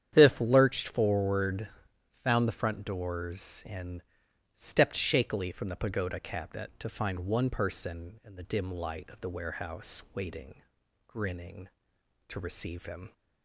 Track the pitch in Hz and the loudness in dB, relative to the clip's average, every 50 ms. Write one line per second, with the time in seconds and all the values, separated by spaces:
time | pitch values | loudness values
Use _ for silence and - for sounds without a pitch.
0 | _ _ - 151 151 135 - - 120 113 123 135 135 127 - - - - - 123 | _ _ 10 10 10 10 8 2 2 6 8 8 8 6 4 -2 -6 -4 0 2
1 | 110 104 101 101 98 98 98 98 98 95 95 98 104 - - - _ _ _ _ | 2 4 4 2 2 2 2 2 0 0 -2 -4 -6 -10 -12 -20 _ _ _ _
2 | _ _ _ _ - 131 120 120 120 110 - - - 110 107 107 101 - 98 90 | _ _ _ _ -2 2 2 4 2 2 0 0 -2 -2 -2 -4 -6 -6 -4 -4
3 | 90 87 87 87 87 87 87 95 - - - - - - 104 92 90 87 87 85 | -4 -4 -4 -4 -6 -6 -4 -4 -4 -4 -4 -6 -8 -8 -10 -8 -8 -8 -10 -10
4 | _ _ _ _ _ _ _ _ _ _ _ - - - - - 143 - - - | _ _ _ _ _ _ _ _ _ _ _ -2 -2 2 6 4 4 4 4 0
5 | - - - 135 120 - - 101 92 90 - - 113 95 87 - - 104 92 101 | 0 2 2 2 2 2 -2 -4 -4 -4 -6 -6 -6 -6 -4 -4 -4 -2 -2 -2
6 | 92 90 - 87 - - - 87 78 - - 104 104 - - - - 117 - - | -2 -2 -4 -8 -8 -8 -8 -8 -8 -8 -10 -12 -12 -12 -12 -10 -10 -10 -4 -4
7 | 110 98 92 87 90 95 107 120 127 127 - - 104 92 - - - 92 82 85 | -2 -2 -2 -4 -2 0 0 0 0 0 0 0 -2 0 2 0 0 0 -4 -8
8 | 82 85 107 110 _ 110 95 90 87 - - 104 92 92 90 87 85 80 80 80 | -12 -14 -16 -18 _ -18 -14 -14 -6 -2 -2 -2 -2 -2 -6 -6 -6 -6 -6 -8
9 | 78 - - - - 92 87 87 85 82 80 - 90 82 82 92 - - - - | -12 -14 -14 -10 -8 -8 -8 -6 -8 -8 -6 -8 -8 -8 -8 -6 -4 -2 -2 -2
10 | - - - 98 98 85 80 80 67 65 - - _ _ _ _ _ _ _ _ | -4 -6 -8 -6 -6 -6 -8 -12 -14 -14 -20 -20 _ _ _ _ _ _ _ _
11 | _ _ _ 113 104 95 90 87 87 87 90 90 92 - _ _ _ _ _ _ | _ _ _ -4 -4 -4 -4 -8 -10 -14 -14 -16 -16 -18 _ _ _ _ _ _
12 | _ _ _ _ _ - - 101 90 85 - - - 87 85 87 - - 87 85 | _ _ _ _ _ -10 -10 -8 -4 0 2 2 2 0 -4 -8 -10 -10 -12 -12
13 | 95 104 _ _ _ _ _ _ | -14 -18 _ _ _ _ _ _